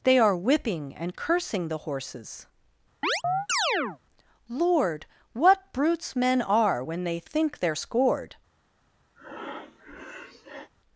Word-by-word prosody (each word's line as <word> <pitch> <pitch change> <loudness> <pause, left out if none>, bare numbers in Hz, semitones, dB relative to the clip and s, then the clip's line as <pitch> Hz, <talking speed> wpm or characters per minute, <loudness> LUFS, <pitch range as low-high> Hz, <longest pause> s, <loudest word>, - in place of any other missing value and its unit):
They 260 0 +6
are 215 -5 +5
whipping 180 - -1
and 175 +2 -7
cursing 315 - -1
the 160 -1 -5
horses. 140 -3 -9 2.0
Lord! 260 - +1 0.3
What 385 +9 +4
brutes 310 +1 -1
men 255 0 +3
are 205 - +2
when 165 +6 -6
they 170 -1 -3
think 305 - -2
they're 170 -4 0
scored. 250 - -1
230 Hz, 95 wpm, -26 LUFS, -, 2.0 s, They